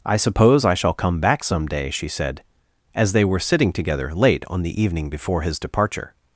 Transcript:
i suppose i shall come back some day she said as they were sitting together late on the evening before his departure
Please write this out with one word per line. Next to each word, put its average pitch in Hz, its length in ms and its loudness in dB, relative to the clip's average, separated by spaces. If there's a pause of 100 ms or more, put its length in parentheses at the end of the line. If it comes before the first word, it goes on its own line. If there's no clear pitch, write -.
i 104 120 0
suppose 120 480 4
i 92 80 4
shall 90 200 0
come 90 260 0
back 107 240 0
some 80 240 -2
day 71 220 -4
she - 180 -8
said 69 340 -6 (540)
as 101 180 2
they 107 100 6
were 95 160 2
sitting 147 320 2
together 76 420 -4
late 95 340 2
on 90 140 -4
the 85 200 -4
evening 82 280 -2
before 78 320 -4
his 80 180 -4
departure - 540 -4 (220)